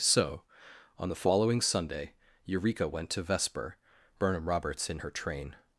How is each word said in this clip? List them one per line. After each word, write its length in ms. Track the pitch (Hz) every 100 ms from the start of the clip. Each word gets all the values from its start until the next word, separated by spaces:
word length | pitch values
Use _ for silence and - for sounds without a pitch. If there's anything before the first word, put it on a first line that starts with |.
So, 400 | - - 76 - _ - - - - -
on 140 | 90
the 40 |
following 460 | 82 95 98 110 120
Sunday, 540 | - 98 80 73 73 _ _ _ -
Eureka 420 | 92 107 110 82
went 220 | 80 82
to 120 | -
vesper, 540 | 85 95 - - 58 - _ _ _ _
Burnham 300 | 95 90 80
Roberts 400 | 85 80 76 -
in 120 |
her 140 | 80 73
train. 460 | - 82 71 71 - _